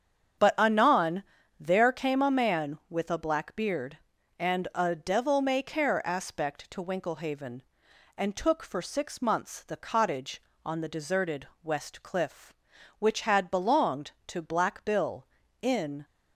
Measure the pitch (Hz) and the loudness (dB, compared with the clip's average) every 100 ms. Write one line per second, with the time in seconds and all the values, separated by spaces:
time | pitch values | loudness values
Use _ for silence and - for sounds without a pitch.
0 | _ _ _ _ 208 - 220 208 254 247 | _ _ _ _ 4 6 2 6 6 6
1 | 165 180 - _ _ _ 151 190 240 254 | 2 -4 -10 _ _ _ 2 4 4 2
2 | 269 262 277 262 233 165 147 151 _ 165 | 0 2 2 2 2 2 -2 -8 _ -4
3 | 165 165 160 151 - - 214 165 127 151 | -2 -2 0 -2 -2 -4 -2 -2 -4 -12
4 | _ _ _ - 175 185 175 - 175 165 | _ _ _ -4 0 0 -2 -2 0 -2
5 | 185 202 254 277 269 262 262 311 285 185 | 0 0 2 2 2 -2 -2 -2 0 0
6 | - 180 - - 143 - - - 175 190 | -2 -4 -6 -4 -4 -4 -14 -10 -6 -4
7 | 180 156 160 143 135 123 _ _ _ _ | -4 -6 -6 -6 -8 -12 _ _ _ _
8 | _ - 202 202 320 320 - 190 - - | _ -6 -4 0 0 0 -4 -8 -4 -6
9 | 294 - 233 170 - - - 151 - 226 | -6 -4 0 0 -2 -18 -12 -14 -2 0
10 | 214 135 135 - _ _ - 165 156 160 | 2 -2 -6 -14 _ _ -8 -6 -6 -8
11 | 147 190 175 143 - _ 156 147 - - | -2 -2 0 -6 -10 _ -4 -4 -4 -18
12 | - 185 156 - - _ _ - - _ | -6 -2 -2 -6 -20 _ _ -20 -20 _
13 | 214 - 233 202 185 185 190 302 208 139 | 0 0 2 2 2 -2 2 2 2 -2
14 | 147 _ - 180 160 165 185 - - 208 | -8 _ -10 -10 -4 0 0 -2 0 0
15 | 147 92 _ _ _ _ 247 240 151 143 | 0 -4 _ _ _ _ -2 0 -2 -8
16 | 147 _ _ | -12 _ _